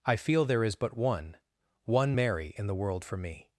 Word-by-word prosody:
I 120 - +4
feel 155 +7 +3
there 125 -4 +2
is 110 -2 +1
but 120 +7 -4
one, 115 -11 -1 0.5
One 130 +3 +3
Mary 110 -12 0
in 100 - -6
the 100 - -2
world 95 -2 -3
for - - -7
me. 85 -4 -10
110 Hz, 220 wpm, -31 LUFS, 90-125 Hz, 0.5 s, I